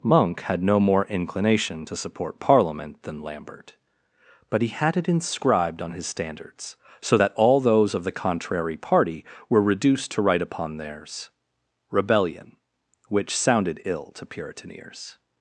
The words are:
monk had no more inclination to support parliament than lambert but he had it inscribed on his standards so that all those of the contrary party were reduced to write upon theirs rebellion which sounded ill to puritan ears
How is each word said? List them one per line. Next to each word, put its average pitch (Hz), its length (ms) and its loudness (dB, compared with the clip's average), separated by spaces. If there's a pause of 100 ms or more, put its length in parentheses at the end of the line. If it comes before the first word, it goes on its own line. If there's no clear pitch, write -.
monk 117 380 4
had 90 220 -2
no 101 160 4
more 98 280 4
inclination 95 760 -2
to - 120 -10
support - 440 -10
parliament 78 640 2
than 76 180 -10
lambert 76 540 -14 (720)
but 107 120 0
he 117 80 0
had 156 260 -2
it 175 140 -2
inscribed 95 720 0
on 85 100 -8
his 85 160 -10
standards - 720 -10 (240)
so - 160 2
that 101 200 4
all 127 260 4
those 110 340 4
of 87 100 -4
the 92 60 -2
contrary 85 680 -4
party 85 480 0 (240)
were 110 120 6
reduced 104 500 2
to - 100 -4
write 90 220 2
upon 80 340 -8
theirs 76 540 -14 (600)
rebellion 98 680 0 (520)
which 101 260 -2
sounded 101 500 2
ill 82 260 -6
to - 160 -16
puritan - 440 -14
ears - 460 -18 (240)